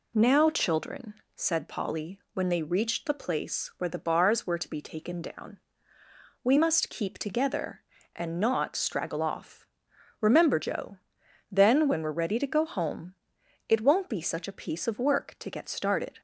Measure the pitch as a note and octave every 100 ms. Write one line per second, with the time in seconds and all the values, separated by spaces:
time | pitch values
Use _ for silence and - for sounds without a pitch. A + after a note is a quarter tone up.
0 | _ A3 A#3+ C#4+ D#4 D#4 - D#3+ - -
1 | - - _ - - E3 - - D#3+ D#3+
2 | D#3 G3 _ - F#3 F3 D#3 F3+ A3+ -
3 | - D4 - D#3+ E3+ - - _ F3+ D#3+
4 | - E3 F#3 A3+ - E3+ - D3+ - D#3+
5 | - F3 D#3+ - - G3 _ _ _ _
6 | - - - _ B3 C#4 E4 D#4 - -
7 | G3 - G#3 G#3 C#4 - - - _ _
8 | _ - E3+ E3 A3 D#3+ D3+ - - -
9 | D#3 D3+ D#3+ - - - _ _ _ _
10 | - _ G#3+ C4+ E4+ E3 - - - G3
11 | _ _ _ _ _ G3 G3+ C#4 D4 E3
12 | D#3 D3+ E3+ A3+ C4+ D4+ D#4 - D#3+ F#3+
13 | F3 - _ _ _ _ - A3 A3+ F4+
14 | F#4 F#3+ - E3+ - - - D#3 - G#3
15 | C4+ C#4 - - G3 - - - G3+ F#3
16 | G2+ -